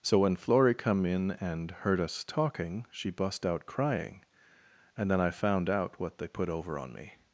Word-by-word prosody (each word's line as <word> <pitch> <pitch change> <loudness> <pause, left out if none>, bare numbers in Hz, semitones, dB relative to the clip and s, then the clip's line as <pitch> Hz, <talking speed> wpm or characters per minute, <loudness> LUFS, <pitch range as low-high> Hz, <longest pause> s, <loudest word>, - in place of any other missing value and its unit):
So - - +5
when 95 -1 +5
Florrie 125 +5 +6
come 100 -5 +1
in 95 +2 +1
and 85 -3 -5
heard 95 -2 0
us 85 -2 -2
talking 115 - -2
she 100 - -5
bust 95 +2 -3
out 85 -3 -1
crying - - -2 0.7
and 100 -2 -1
then 95 -1 +4
I 90 -1 +3
found 95 +1 +1
out 95 -2 -1
what - - -6
they - - -6
put 90 -2 -3
over 80 -2 -5
on 65 -3 -9
me. - - -15
95 Hz, 195 wpm, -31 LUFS, 85-100 Hz, 0.7 s, Florrie